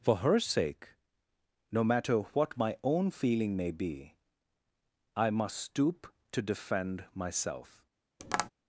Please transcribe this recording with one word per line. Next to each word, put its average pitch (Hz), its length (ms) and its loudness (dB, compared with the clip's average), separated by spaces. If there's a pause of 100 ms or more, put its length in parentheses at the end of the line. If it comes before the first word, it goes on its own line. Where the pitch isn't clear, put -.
For 110 160 4
her 147 220 4
sake, - 560 -2 (760)
no 113 120 2
matter 117 380 2 (120)
what 151 240 0
my 110 260 0
own 175 280 2
feeling 113 440 0
may 90 140 0
be, 80 460 -6 (1000)
I 110 140 2
must 107 280 0
stoop - 540 -2 (200)
to 127 100 -2
defend 95 720 -2
myself. 85 720 -6 (840)